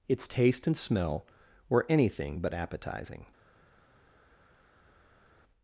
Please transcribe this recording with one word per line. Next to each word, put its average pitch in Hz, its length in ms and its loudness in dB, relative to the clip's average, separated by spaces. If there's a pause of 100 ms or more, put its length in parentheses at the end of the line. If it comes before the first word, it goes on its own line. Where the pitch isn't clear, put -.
Its - 200 0
taste 127 400 2
and 160 120 2
smell 85 480 0 (460)
were 120 160 2
anything 95 540 2
but 85 120 -2
appetizing. - 720 -8 (2500)